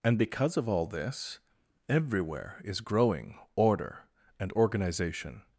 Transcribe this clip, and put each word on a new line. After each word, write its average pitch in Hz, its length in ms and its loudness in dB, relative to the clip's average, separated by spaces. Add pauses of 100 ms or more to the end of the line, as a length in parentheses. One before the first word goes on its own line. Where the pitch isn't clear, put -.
And 117 140 4
because 127 400 0
of 127 100 -2
all 101 200 2
this, - 520 -6 (480)
everywhere 104 760 -2
is 98 180 -6
growing 104 580 0 (180)
order 107 540 2 (280)
and 95 160 -4
organization. 90 880 0 (160)